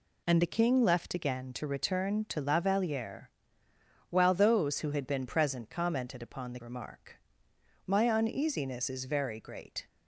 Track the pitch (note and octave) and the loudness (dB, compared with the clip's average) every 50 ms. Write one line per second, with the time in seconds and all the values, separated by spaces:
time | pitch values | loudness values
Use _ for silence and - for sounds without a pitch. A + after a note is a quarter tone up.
0 | _ _ _ _ _ - E3+ E3 E3+ - - - A3+ A#3+ B3+ C4 A#3+ G3 E3+ - | _ _ _ _ _ 2 4 4 4 2 2 2 4 4 6 4 6 4 4 2
1 | - - - F3 - C#3+ B2+ B2+ B2+ C3 B2 - D3+ C#3+ C#3 C#3 - - F#3 F#3 | 0 -4 -6 -2 0 -2 -2 -2 -4 -6 -6 -6 -2 -2 -2 -2 0 -2 -2 0
2 | F#3+ G3 G#3 G#3+ G#3+ _ - D#3 C#3 C#3 D3 E3+ E3+ G3 F#3+ G3 F#3+ E3 D3 C3 | 0 0 -2 -2 -2 _ -4 -4 0 2 0 2 2 2 2 2 0 0 -2 -4
3 | A2+ G2 G2+ G#2+ B2+ - _ _ _ _ _ _ _ _ _ _ _ _ _ _ | -4 -6 -8 -12 -14 -18 _ _ _ _ _ _ _ _ _ _ _ _ _ _
4 | _ _ - F3+ F3+ F3+ F#3 E3+ G3+ A3 A#3 G#3+ D#3 C#3+ C#3+ - - D3 C#3+ D3 | _ _ 2 4 4 4 6 6 4 4 6 4 2 0 -2 -2 -4 -2 -2 -2
5 | C3+ - C#3+ C3 C3 - - E3 D#3 C#3 B2+ B2 A2+ _ - - E3+ F3 E3 C3 | -2 -2 -2 -2 -2 -2 0 0 2 2 0 -6 -10 _ -4 -2 -2 0 0 -2
6 | B2+ B2+ - A#2+ A#2 - - C#3 B2+ B2 B2 B2 A#2 A#2 B2 B2 A2+ - - _ | -4 -6 -8 -12 -12 -10 -8 -8 -8 -8 -8 -8 -10 -8 -8 -8 -8 -10 -12 _
7 | _ - - _ _ _ _ _ _ _ _ _ _ _ _ _ _ - G3 G#3 | _ -20 -20 _ _ _ _ _ _ _ _ _ _ _ _ _ _ 0 2 2
8 | A3+ A#3+ A3 A3 A3+ A3+ - - D4 D#4+ - D#3+ C#3 C3 B2+ B2 - - C3 B2+ | 4 2 2 2 0 0 0 -2 -2 -2 -2 -2 -4 -4 -4 -6 -6 -6 -6 -8
9 | C3 C3 D3 C#3+ C#3 B2 A2 A2 - - A#2 F#2+ - - _ - - _ _ _ | -4 -4 -2 -2 -2 -4 -6 -8 -10 -12 -12 -12 -12 -12 _ -14 -14 _ _ _
10 | _ | _